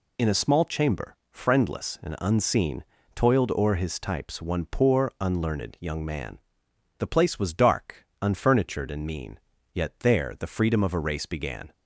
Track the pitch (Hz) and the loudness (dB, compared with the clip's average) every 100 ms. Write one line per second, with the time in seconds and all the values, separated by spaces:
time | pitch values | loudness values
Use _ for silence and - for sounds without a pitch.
0 | _ - 113 98 - 143 170 - 151 87 | _ 0 2 2 2 2 2 2 0 0
1 | - _ _ - - 135 117 - - - | -4 _ _ -4 2 4 2 -2 -10 -10
2 | 85 78 95 110 - 117 80 64 - _ | -10 -4 0 0 2 0 0 -4 -12 _
3 | _ - 120 131 123 - 104 92 90 - | _ 2 4 4 2 2 2 2 -2 -4
4 | - 80 - - 82 87 80 - 135 131 | -6 -6 -6 -10 -4 -4 -4 2 2 4
5 | 135 _ 95 90 80 76 55 - 85 80 | 0 _ -2 0 -2 -4 -8 -10 -8 -6
6 | 78 76 57 50 _ _ _ _ _ _ | -6 -6 -8 -14 _ _ _ _ _ _
7 | 98 160 175 - 95 80 123 78 - - | -2 2 0 0 -4 4 4 4 -6 -20
8 | _ _ 101 98 135 127 90 - 69 73 | _ _ -2 2 4 4 2 -6 -6 -6
9 | 76 76 57 52 _ _ _ - 78 _ | -6 -6 -10 -16 _ _ _ -6 -6 _
10 | 120 104 65 - - - 110 110 95 85 | 2 2 0 -8 -10 0 2 2 2 0
11 | 76 78 - 80 69 57 - _ | -2 -4 -6 -6 -6 -8 -14 _